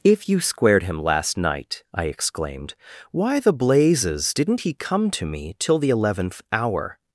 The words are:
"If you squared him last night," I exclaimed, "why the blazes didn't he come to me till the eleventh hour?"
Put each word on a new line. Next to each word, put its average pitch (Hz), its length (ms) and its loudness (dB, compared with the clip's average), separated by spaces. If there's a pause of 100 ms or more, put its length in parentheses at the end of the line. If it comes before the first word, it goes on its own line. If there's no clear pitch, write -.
"If 208 240 4
you 190 120 2
squared 104 440 2
him 85 180 -6
last 78 360 -2
night," 76 460 -4 (100)
I 85 120 -4
exclaimed, 71 680 -8 (380)
"why 240 280 -2
the 220 140 4
blazes 127 800 2
didn't 190 300 0
he 151 160 -4
come 208 380 -2
to - 120 -6
me 76 340 -8
till 160 200 0
the 143 120 2
eleventh 104 520 0 (100)
hour?" 110 460 -4 (160)